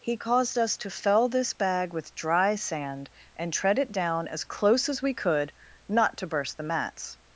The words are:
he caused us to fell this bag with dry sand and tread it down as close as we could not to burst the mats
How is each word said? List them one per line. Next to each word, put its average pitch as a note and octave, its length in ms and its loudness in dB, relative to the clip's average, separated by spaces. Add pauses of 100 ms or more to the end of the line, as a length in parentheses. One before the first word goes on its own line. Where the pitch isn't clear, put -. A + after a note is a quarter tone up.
he A#3 140 -2
caused B3 400 0
us A3+ 200 0
to - 120 -8
fell G#3+ 400 4
this B3+ 240 0
bag F#3 400 0
with E3 220 -6
dry F3+ 400 2
sand C#3 560 -6 (240)
and E3+ 180 -4
tread G3 240 2
it C#4 140 -2
down E3+ 360 -2
as D#3 160 -8
close - 460 2
as C#4 100 -4
we C4+ 140 -2
could D3+ 400 0 (340)
not A3 300 2
to F3+ 100 -6
burst D3 300 -4
the D3+ 60 -8
mats D#3 540 -4 (180)